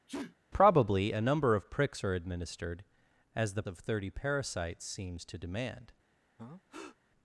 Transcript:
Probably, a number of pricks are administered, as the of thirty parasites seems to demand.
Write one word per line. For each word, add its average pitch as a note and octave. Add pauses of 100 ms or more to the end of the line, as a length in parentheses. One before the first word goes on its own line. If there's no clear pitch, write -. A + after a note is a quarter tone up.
(520)
Probably, A2+
a G#2+
number C3
of -
pricks -
are G2
administered, F2 (520)
as A2
the G#2+
of F#2+
thirty G2+
parasites C3+
seems F2+
to -
demand. G#2+ (1300)